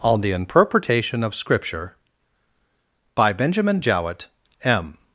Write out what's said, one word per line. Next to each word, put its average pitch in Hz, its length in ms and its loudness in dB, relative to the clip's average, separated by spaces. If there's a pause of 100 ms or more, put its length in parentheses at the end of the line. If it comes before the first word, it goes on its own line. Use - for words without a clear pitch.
On 113 180 2
the 98 100 -2
Interpretation 117 920 0
of 110 120 -6
Scripture," - 640 -4 (1160)
by 107 200 4
Benjamin 123 480 0
Jowett, 87 460 -2 (340)
M. 90 340 0 (180)